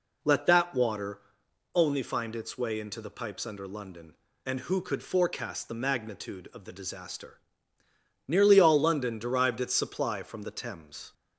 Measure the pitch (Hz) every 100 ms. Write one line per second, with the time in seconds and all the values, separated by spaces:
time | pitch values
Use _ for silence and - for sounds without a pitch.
0 | _ _ 147 143 - 175 175 127 120 104
1 | 101 101 _ _ _ _ _ 180 156 143
2 | 120 127 113 113 110 - 120 110 107 110
3 | 104 - 113 95 113 101 98 104 98 85
4 | 82 _ _ _ 131 131 - 190 - 131
5 | - 185 175 - 110 87 - 117 131 131
6 | 110 98 - 95 87 113 98 98 92 95
7 | 90 - 69 _ _ _ _ _ _ _
8 | _ _ - 170 202 196 170 151 156 156
9 | 123 110 117 127 127 117 123 - 135 -
10 | 127 104 92 107 104 - 120 90 76 -
11 | - _ _